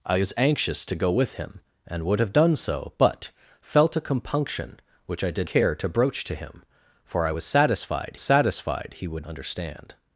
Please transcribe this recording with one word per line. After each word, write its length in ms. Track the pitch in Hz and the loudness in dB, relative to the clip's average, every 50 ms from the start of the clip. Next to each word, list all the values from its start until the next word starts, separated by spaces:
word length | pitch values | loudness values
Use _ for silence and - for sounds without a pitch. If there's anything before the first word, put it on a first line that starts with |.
| _ | _
I 140 | - 92 92 | 0 2 2
was 140 | 98 - - | 2 0 0
anxious 480 | 117 127 147 151 - - - 76 - - | 2 2 2 2 2 0 -2 -2 -4 -2
to 100 | - 92 | -4 -2
go 160 | 82 92 90 | 0 0 2
with 240 | 90 113 135 - - | 2 2 0 0 -2
him, 260 | - 87 - - - _ _ _ _ _ | -8 -8 -8 -10 -20 _ _ _ _ _
and 180 | - 85 82 80 | -8 -6 -4 0
would 140 | 87 104 101 | 0 2 2
have 140 | 117 101 104 | 2 2 4
done 220 | 147 160 170 160 | 4 4 4 4
so, 380 | - - - 76 67 - - _ | 2 0 -2 -4 -4 -6 -10 _
but 340 | - 135 104 - - - - _ _ _ _ _ _ | 4 4 4 4 -2 -16 -18 _ _ _ _ _ _
felt 340 | _ - - 147 156 165 - | _ 2 4 4 4 4 2
a 60 | 160 | -4
compunction 800 | - - 147 123 - - - 151 143 - - - - - - - _ _ _ _ _ | -2 -2 -2 -2 -2 -2 -2 -2 -2 -2 -4 -6 -8 -8 -12 -20 _ _ _ _ _
which 180 | - 90 - - | -6 -4 -2 -2
I 80 | 90 | -2
did 180 | 82 95 90 | 0 -2 -4
care 300 | 85 - 139 117 90 - | 2 2 2 2 2 0
to 120 | - - | 0 -4
broach 360 | 87 82 117 123 135 - - - | -2 2 2 2 2 0 -4 -6
to 100 | - 78 | -6 -8
him, 280 | 73 76 69 - - - _ _ _ _ _ _ _ _ | -8 -8 -12 -14 -20 -20 _ _ _ _ _ _ _ _
for 220 | - - 90 82 | -4 -2 0 0
I 60 | 80 | 0
was 160 | 80 80 - | -2 -2 -2
satisfied 720 | - - 143 151 131 107 - - - 80 71 - - - - | 2 4 4 4 4 2 -2 -2 -4 -4 -4 -4 -8 -8 -6
satisfied 760 | - - 139 143 135 107 - - - - 69 65 - - - | 2 4 4 4 4 2 0 -2 -4 -4 -4 -4 -6 -10 -10
he 120 | - 95 85 | -10 -8 -6
would 180 | 80 80 78 | -6 -8 -8
understand. 680 | 78 82 73 - - - - 87 80 71 - - - - _ _ _ _ | -8 -10 -8 -8 -8 -6 -6 -6 -8 -10 -12 -16 -20 -20 _ _ _ _